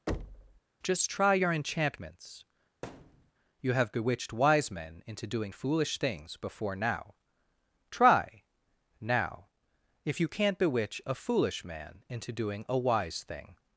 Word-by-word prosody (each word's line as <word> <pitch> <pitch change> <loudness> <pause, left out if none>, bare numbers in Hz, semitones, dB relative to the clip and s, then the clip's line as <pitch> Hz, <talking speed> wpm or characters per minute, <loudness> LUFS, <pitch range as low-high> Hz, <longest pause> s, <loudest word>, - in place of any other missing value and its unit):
Just 185 -1 +2
try 200 0 +5
your 180 -2 +3
enchantments; 150 -1 -4 1.2
you 130 -1 0
have 125 -4 +2
bewitched 120 0 -2
wise 145 +1 +5
men 80 -2 -12
into 110 0 -9
doing 105 -3 -4
foolish 150 +7 -1
things 90 - -4
before 100 -3 -6
now; 115 +4 -3 0.8
try, - - +5 0.6
now, - - -1 0.6
if 150 +3 -3
you 165 - +3
can't 200 0 +1
bewitch 125 - 0
a - - -2
foolish - - 0
man 80 +2 -12
into 120 0 -8
doing 110 -2 -5
a 130 - +1
wise 110 -9 0
thing." - - -13
120 Hz, 125 wpm, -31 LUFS, 105-150 Hz, 1.2 s, try